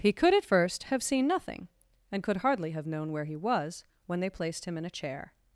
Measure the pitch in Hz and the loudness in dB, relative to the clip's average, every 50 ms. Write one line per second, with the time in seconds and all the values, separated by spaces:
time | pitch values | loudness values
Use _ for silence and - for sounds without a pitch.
0 | - 208 202 - 311 349 381 403 - - 202 180 175 - - - - - 269 254 | 4 4 4 6 6 6 6 6 4 4 4 4 4 4 0 -6 -4 -2 -2 -2
1 | - - 277 262 262 285 370 359 - - - - - - _ _ _ _ _ _ | 0 0 0 2 2 2 2 0 -2 -6 -10 -10 -12 -16 _ _ _ _ _ _
2 | _ _ 196 196 - - 202 190 - 269 277 196 165 160 160 160 147 160 160 156 | _ _ -6 -4 0 0 -2 2 2 2 2 2 -2 -4 -4 -4 -4 -4 -4 -4
3 | 156 156 156 151 151 151 156 151 175 233 254 185 147 156 175 - - _ _ _ | -4 -4 -4 -4 -4 -6 -6 -4 -2 0 0 0 -2 -4 -8 -12 -18 _ _ _
4 | _ - 175 180 185 190 185 - 170 160 165 - - 185 170 160 160 185 - - | _ -4 -2 -2 -2 -4 -4 -4 -4 -4 -4 -6 -8 -6 -6 -6 -6 -8 -8 -8
5 | - 143 131 143 - - _ _ _ _ _ | -8 -6 -8 -8 -12 -16 _ _ _ _ _